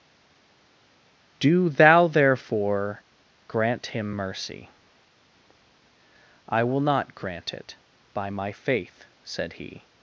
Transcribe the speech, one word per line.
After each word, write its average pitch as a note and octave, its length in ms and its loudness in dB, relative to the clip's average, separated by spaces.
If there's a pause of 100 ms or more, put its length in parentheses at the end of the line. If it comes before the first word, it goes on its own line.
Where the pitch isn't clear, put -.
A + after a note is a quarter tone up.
(1400)
Do F3 300 4
thou, D#3+ 400 6
therefore, G#2 920 0 (440)
grant A#2 400 -2
him G#2 240 -6
mercy." G2 640 -10 (1800)
"I A2+ 140 0
will B2+ 180 0
not C#3+ 360 -2
grant F2 360 -10
it, - 240 -16 (380)
by G2+ 160 -6
my G2+ 220 -6
faith," - 520 -6 (200)
said - 300 -10
he. - 280 -16 (200)